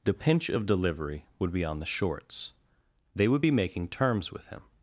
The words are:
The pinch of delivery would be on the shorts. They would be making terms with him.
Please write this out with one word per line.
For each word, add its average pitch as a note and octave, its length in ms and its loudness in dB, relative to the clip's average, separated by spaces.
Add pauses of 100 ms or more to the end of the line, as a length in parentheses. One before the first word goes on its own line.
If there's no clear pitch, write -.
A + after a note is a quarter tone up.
The G2 120 2
pinch D#3+ 340 2
of A2 160 0
delivery E2 600 0 (100)
would F2+ 140 0
be F2+ 120 0
on D#2 160 -2
the D#2 60 -6
shorts. - 680 -4 (600)
They G2+ 140 2
would C#3+ 160 2
be D#3+ 100 4
making F2+ 380 0
terms A#2 420 0
with - 160 -14
him. - 160 -16 (200)